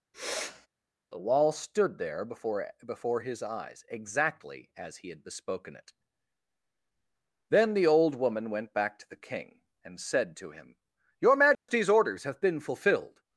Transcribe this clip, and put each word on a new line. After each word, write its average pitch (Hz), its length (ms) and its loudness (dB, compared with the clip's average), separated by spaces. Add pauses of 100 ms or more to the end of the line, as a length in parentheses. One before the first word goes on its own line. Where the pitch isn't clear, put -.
(1120)
The - 60 -14
wall 139 340 2
stood 151 460 -2
there 85 260 -6
before 110 480 -6 (140)
before 120 340 -4
his 120 220 -8
eyes, 107 480 -10
exactly 110 840 -6
as 85 220 -14
he 90 140 -16
had 78 120 -16
bespoken 92 540 -10
it! - 160 -20 (1600)
Then 214 240 4
the 190 100 4
old 156 300 6
woman 113 340 -2
went 107 240 -6
back 104 240 -2
to - 120 -20
the - 80 -18
King - 440 -12 (240)
and 90 160 -16
said 104 360 -2
to 82 160 -14
him, 69 240 -20 (440)
'Your 254 160 6
Majesty's 240 540 4
orders 156 320 2
have 135 180 -8
been 175 200 0
fulfilled. 131 600 0 (160)